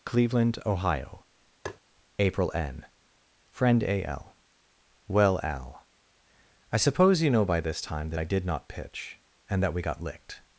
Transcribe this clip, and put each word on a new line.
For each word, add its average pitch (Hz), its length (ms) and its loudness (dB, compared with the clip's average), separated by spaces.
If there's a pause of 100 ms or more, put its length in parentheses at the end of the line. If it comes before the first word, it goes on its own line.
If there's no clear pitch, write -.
Cleveland, 120 600 2
Ohio, 87 600 -2 (960)
April 95 340 2
n. 76 300 -4 (680)
FRIEND 120 340 4
A 101 200 0
L: 71 320 -10 (720)
Well 95 340 4
Al 69 440 -8 (880)
I - 20 -2
suppose 175 460 4
you 156 80 2
know 110 160 4
by 85 160 0
this 80 180 -4
time 78 300 -6
that 82 120 -4
I 82 80 -2
did 90 220 -2
not 85 240 -4
pitch - 500 -12 (300)
and 95 140 0
that 82 100 0
we 87 80 -2
got 80 220 -6
licked. - 380 -12 (160)